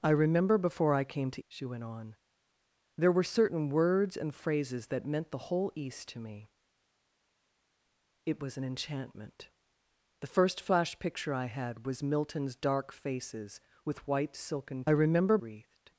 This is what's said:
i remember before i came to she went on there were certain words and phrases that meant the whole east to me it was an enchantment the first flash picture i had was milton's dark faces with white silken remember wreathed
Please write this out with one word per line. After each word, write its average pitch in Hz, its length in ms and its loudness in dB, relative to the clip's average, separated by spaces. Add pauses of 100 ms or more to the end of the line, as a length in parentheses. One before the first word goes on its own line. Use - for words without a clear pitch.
i 156 60 4
remember 165 480 6
before 165 380 4
i 139 80 4
came 135 260 -2
to 127 160 -8
she - 200 -10
went 120 180 -8
on 113 320 -10 (800)
there 175 160 6
were 180 260 2
certain 165 300 2
words 180 480 4
and 151 180 -4
phrases 127 520 -2
that 131 200 -4
meant 151 240 -2
the - 220 -6
whole 185 240 0
east 135 340 -8
to 120 100 -12
me 107 280 -12 (1800)
it 156 160 -2
was 135 160 -6
an 135 60 -4
enchantment - 840 -8 (720)
the 139 100 -12
first 185 280 2
flash 175 380 0
picture - 360 -4
i 127 120 -2
had 120 400 -8
was 131 160 -4
milton's 143 540 -2
dark 139 360 0
faces 123 680 -8 (240)
with - 220 -6
white 143 280 0
silken 139 540 -8
remember 165 520 6
wreathed 110 580 -16